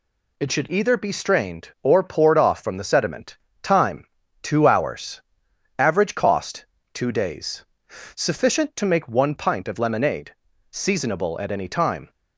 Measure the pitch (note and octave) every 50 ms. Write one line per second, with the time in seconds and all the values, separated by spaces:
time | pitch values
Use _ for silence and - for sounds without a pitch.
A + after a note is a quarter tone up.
0 | _ _ _ _ _ _ _ _ D3+ C#3 - D#3 B2+ - D#3+ G3 G#3+ A#3+ B3 G#3
1 | - G3+ F#3+ - - - G3 D3+ G#2+ F#2 E2+ E2 - - _ _ - C3 D#3+ F#3
2 | F#3 - - - D#3 D#3 D#3 D#3 C3 G2+ E2 - - G#2+ F#2 F#2+ G2 - - C#3+
3 | A2+ F2+ C#2+ A#1 - - - _ _ _ _ _ - - G3 F#3 C#3 G2+ D#2 -
4 | - _ _ _ _ _ _ _ - - D3 D3+ D3+ C3+ A2 F#2+ D#2 C2 A#1 -
5 | - - - - _ _ _ _ _ _ _ _ _ _ _ - C3 D#3 D#3 F#3+
6 | G#3 - - - - - E3+ D3 - - - - - _ _ _ _ _ _ -
7 | B2 B2 A2+ A#2 G2+ F2 D2 - - - - - _ _ _ _ _ _ - -
8 | - - - - - - - - - C4 - - D#4 C#4+ _ - G#3 G3 E3+ E3
9 | - - A2 B2 C3+ D3 D3 - - F#3+ D#3 G2 - - F#2+ G#2+ A#2+ A#2 A2 A2
10 | C3 D3 G2 D2+ D2 - _ _ _ _ _ _ _ _ - - - F#3 G3+ F3
11 | - A#2 G2 E2+ F#2 E2+ E2 - G2+ G2 G2+ G2+ F#2+ F#2 - F3 E3+ C#3 F#2 D2
12 | C2+ _ _ _ _ _ _